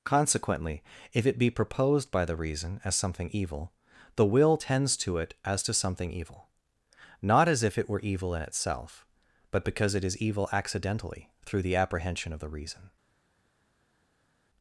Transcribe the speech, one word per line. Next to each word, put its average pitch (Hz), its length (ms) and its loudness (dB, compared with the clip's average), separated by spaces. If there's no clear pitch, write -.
Consequently 82 800 0
if 117 120 2
it 131 120 4
be 120 120 4
proposed 135 600 0
by 90 160 2
the 82 100 -2
reason 80 480 -6
as 95 120 -2
something 92 360 -2
evil, 80 400 -4
the 110 100 8
will 147 320 6
tends 135 420 0
to 90 200 -2
it 82 260 -4
as 98 200 -2
to - 100 -4
something 90 380 -2
evil: - 360 -12
not 127 280 6
as 131 140 2
if 107 160 0
it 107 100 -2
were 101 120 -2
evil 95 340 -2
in 82 60 -4
itself, - 640 -6
but 98 140 0
because 101 300 0
it 95 100 0
is 92 120 -2
evil 104 340 0
accidentally, 101 800 -4
through 98 180 -2
the 92 120 0
apprehension 87 580 -2
of 78 60 -10
the 76 100 -8
reason. 78 420 -12